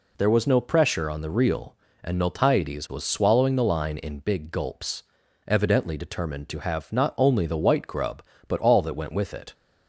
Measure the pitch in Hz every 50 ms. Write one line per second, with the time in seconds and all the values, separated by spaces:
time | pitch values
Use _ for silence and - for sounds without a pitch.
0 | _ _ _ - 101 107 113 117 - 139 131 127 123 - - 165 151 - - -
1 | 80 76 76 78 78 78 85 113 131 110 76 - - - _ _ _ _ _ _
2 | - - 90 90 90 90 - - 135 139 135 104 82 76 71 71 - - 67 69
3 | - - - - 101 101 113 123 131 135 135 127 123 107 85 80 76 78 76 -
4 | - 78 76 71 - 104 101 87 78 80 - 92 76 65 - _ - - - -
5 | _ _ _ _ _ _ _ _ _ - 104 101 107 87 101 127 - 90 80 71
6 | - - - - 87 80 71 71 71 - - 78 - 90 82 80 - _ 110 120
7 | 139 143 - - 131 139 131 110 85 76 80 78 82 110 139 - - - - 73
8 | 65 57 - - - _ _ _ _ _ 95 - - 117 123 104 80 80 71 73
9 | 78 - 80 98 101 - - - - - - _ _ _ _ _ _